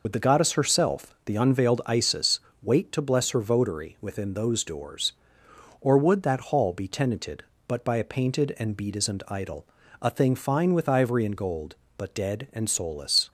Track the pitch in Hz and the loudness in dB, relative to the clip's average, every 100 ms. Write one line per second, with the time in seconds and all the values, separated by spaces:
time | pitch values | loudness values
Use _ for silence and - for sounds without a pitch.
0 | 104 110 127 147 165 - 139 - 156 69 | -4 0 4 4 4 0 0 2 0 -2
1 | - _ - 104 127 131 123 120 - 117 | -10 _ -6 2 2 4 4 2 2 0
2 | - - - - _ _ 104 139 - - | 0 0 0 -2 _ _ 2 2 2 -4
3 | 139 127 - 127 104 120 113 78 80 - | 2 2 2 -2 2 2 2 -2 -10 -10
4 | 98 - 101 95 113 113 - 76 71 - | -10 -6 -6 -2 -2 -2 -4 -8 -10 -6
5 | - _ _ _ - - - - 139 139 | -6 _ _ _ -20 -20 -20 -4 4 6
6 | 156 202 147 131 - 147 98 92 95 - | 6 2 0 -2 0 0 0 -2 -8 -2
7 | 135 101 - 76 - _ - 120 - 117 | -2 -2 -6 -12 -16 _ -6 -4 -2 -2
8 | - - 127 131 143 - 110 104 101 101 | -2 -2 0 0 -2 -2 -4 -4 -6 -2
9 | 107 98 - 98 92 73 - _ - - | -4 -4 -6 -8 -6 -10 -14 _ -20 -4
10 | 123 - 131 127 - 139 180 175 160 131 | -4 2 2 2 0 2 2 2 2 2
11 | 123 120 107 98 98 80 78 - _ - | 4 2 0 -2 -4 -4 -8 -16 _ -10
12 | 98 - 98 107 135 117 110 - 85 73 | -8 -4 -4 -4 -8 -6 -4 -4 -4 -8
13 | 71 - - | 0 0 0